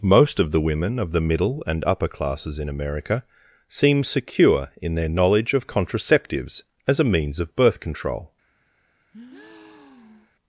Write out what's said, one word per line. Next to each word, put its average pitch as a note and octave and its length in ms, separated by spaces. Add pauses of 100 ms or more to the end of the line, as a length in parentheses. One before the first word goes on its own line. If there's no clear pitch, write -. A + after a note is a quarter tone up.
Most G#2 360
of D#2+ 120
the D#2+ 100
women D#2 360
of F#2 140
the D#2+ 100
middle E2 460
and D#2+ 180
upper F#2 220
classes C#2+ 500
in D2+ 100
America D2 560 (440)
seem C#3+ 360
secure G#2 680 (120)
in E2 140
their E2 140
knowledge F#2 440
of C3+ 140
contraceptives - 960 (240)
as C#3 120
a D#3 60
means D#2+ 340
of E2+ 160
birth B2 240
control. D2 520 (2250)